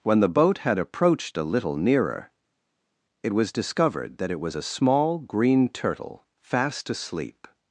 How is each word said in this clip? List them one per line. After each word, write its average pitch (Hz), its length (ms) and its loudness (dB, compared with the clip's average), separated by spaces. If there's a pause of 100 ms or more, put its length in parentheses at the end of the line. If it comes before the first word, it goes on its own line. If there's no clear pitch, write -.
When 107 160 4
the 101 100 6
boat 156 300 4
had 110 200 0
approached - 580 0
a 82 60 -2
little 78 340 -2
nearer, 90 540 0 (920)
it 107 120 -2
was 107 180 2
discovered 101 640 -2
that 90 160 -4
it 82 80 -4
was 80 160 -4
a 76 80 -6
small 143 560 0
green 127 520 2
turtle, - 540 -8 (160)
fast 135 520 -4
asleep. - 560 -8 (240)